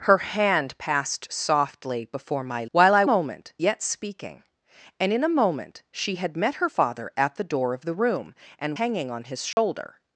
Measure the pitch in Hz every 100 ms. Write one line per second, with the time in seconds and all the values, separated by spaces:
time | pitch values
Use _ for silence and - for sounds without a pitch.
0 | - 190 - 208 208 175 135 - - 147
1 | 139 - - - - 147 143 - 131 120
2 | 113 135 - 139 127 120 113 175 185 202
3 | 202 214 143 87 - - 175 - - -
4 | 208 196 92 120 _ _ _ - - _
5 | 190 226 311 320 202 143 80 - _ -
6 | - 175 175 156 220 - 339 - 131 120
7 | 113 - 139 - 185 139 127 127 165 165
8 | 240 165 85 - - - 147 147 233 214
9 | 131 120 117 131 - 220 214 - 50 -
10 | _